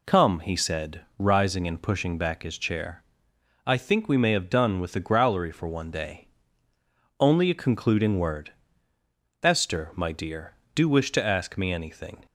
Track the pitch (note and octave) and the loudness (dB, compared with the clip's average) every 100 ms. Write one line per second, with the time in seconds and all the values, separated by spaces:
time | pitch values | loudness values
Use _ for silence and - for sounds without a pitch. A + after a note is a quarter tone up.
0 | - F#3+ C#3 E2+ F2 F2 - D#2+ D#2 E2 | 4 4 6 2 -4 -4 -2 -4 -6 -12
1 | - - G2 G2 G2 F#2 E2+ E2 - G2 | -20 -2 2 4 2 -2 -4 -4 -4 -4
2 | F2+ E2+ E2 D#2+ E2+ - - E2 E2+ F2 | -4 -2 -4 -4 -10 -8 -6 -6 -8 -12
3 | _ _ _ _ _ _ - B2+ - G#3 | _ _ _ _ _ _ -2 -2 0 -2
4 | G#3+ C3+ A2+ G#2 F#2 B2 A#2+ F#2 F2 G2 | 2 2 4 2 2 2 2 0 -4 -6
5 | E2 A2 B2+ F#2+ E2+ - E2+ E2 E2 D#2+ | 0 2 2 0 -4 -8 -8 -8 -8 -8
6 | D2+ - _ _ _ _ _ _ _ _ | -8 -12 _ _ _ _ _ _ _ _
7 | _ _ C#3 E3 F3+ E3+ C3 A2+ - G#2+ | _ _ 4 6 2 2 0 2 2 4
8 | G#2+ F#2+ E2+ D2+ - _ _ _ _ _ | 4 2 0 -4 -12 _ _ _ _ _
9 | _ _ _ _ E3 E3+ - E2+ D#2 - | _ _ _ _ 2 2 0 -4 -6 -4
10 | E2+ D#2+ D#2+ D#2+ E2 _ _ - D#3+ C#3 | -4 -4 -10 -10 -14 _ _ -2 2 2
11 | C3+ - G#2+ F#2+ - - F#2 F2 D#2+ - | 2 -2 0 -2 -2 -4 -4 -4 -8 -14
12 | D#2+ - - | -16 -16 -20